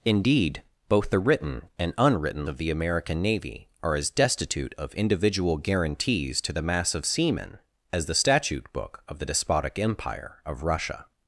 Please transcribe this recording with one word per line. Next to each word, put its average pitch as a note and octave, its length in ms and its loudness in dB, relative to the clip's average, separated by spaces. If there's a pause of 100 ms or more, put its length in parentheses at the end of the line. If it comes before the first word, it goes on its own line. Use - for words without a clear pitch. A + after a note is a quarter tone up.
Indeed, G#2 600 4 (260)
both G#2 200 4
the G2 100 4
written F#2+ 440 0 (140)
and E2+ 200 -2
unwritten D#2 520 2
of C#2+ 100 -6
the D#2+ 140 -2
American E2 500 -2
Navy F#2+ 480 -4 (140)
are E2 120 0
as - 160 -2
destitute D#2 680 0
of D2+ 180 -8
individual F#2+ 600 2
guarantees D#2 840 0
to - 120 -6
the D#2+ 80 -2
mass E2+ 340 -2
of D2+ 100 -4
seamen D#3 540 -2 (340)
as E2 140 -2
the D#2+ 80 -2
Statute C3+ 580 2
Book - 340 -8
of D2+ 120 -12
the - 60 -6
despotic D2+ 540 0
Empire - 680 -4
of C#2+ 200 -8
Russia. D#2+ 420 -2 (220)